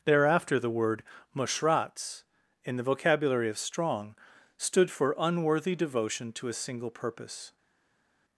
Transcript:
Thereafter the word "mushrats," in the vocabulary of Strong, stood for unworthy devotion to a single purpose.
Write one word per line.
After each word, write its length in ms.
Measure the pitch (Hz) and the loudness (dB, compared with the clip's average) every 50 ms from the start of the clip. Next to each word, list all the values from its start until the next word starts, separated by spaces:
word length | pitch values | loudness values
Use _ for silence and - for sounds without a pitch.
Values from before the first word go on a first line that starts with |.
| _ | _
Thereafter 540 | 160 147 143 143 147 165 170 - - 147 123 | 6 6 6 6 6 4 2 2 2 0 0
the 120 | 117 120 | 0 0
word 320 | 113 117 113 110 110 110 - - - - - _ _ | 0 2 2 0 0 -2 -6 -20 -20 -20 -20 _ _
"mushrats," 880 | 139 123 113 - - 156 156 160 139 107 - _ - - - - - _ _ _ _ _ _ _ _ _ | -4 -2 -2 -2 0 2 2 2 2 0 -2 _ -12 -12 -12 -12 -16 _ _ _ _ _ _ _ _ _
in 120 | 143 127 | -6 -6
the 80 | 123 120 | -2 0
vocabulary 680 | 131 135 135 - 175 151 147 151 139 127 120 117 110 | 0 0 2 4 2 4 4 4 2 2 2 0 0
of 80 | 104 | -2
Strong, 580 | - - - - - 165 160 127 104 104 107 107 _ - - - - _ _ _ | -4 -8 -8 -4 -4 -2 -2 -2 -2 -4 -10 -16 _ -20 -20 -20 -20 _ _ _
stood 320 | _ - - - 190 185 175 | _ -8 0 4 4 4 4
for 240 | - - 143 131 - | 2 0 0 0 2
unworthy 580 | - 165 165 175 175 165 156 156 156 151 185 180 | 0 0 0 0 0 2 2 0 2 0 -2 -2
devotion 560 | 160 175 151 127 120 110 110 - - 127 113 113 | -2 -4 -2 0 -2 0 0 -4 -6 -8 -10 -10
to 140 | - 127 | -8 -6
a 60 | 123 110 | -6 -6
single 360 | - - - 127 117 120 117 | -6 -8 -8 -8 -8 -8 -8
purpose. 640 | - - - 117 - - 120 110 - - - - _ _ _ _ _ _ _ _ _ _ _ _ _ _ _ _ _ | -8 -6 -6 -6 -6 -8 -14 -14 -14 -16 -16 -18 _ _ _ _ _ _ _ _ _ _ _ _ _ _ _ _ _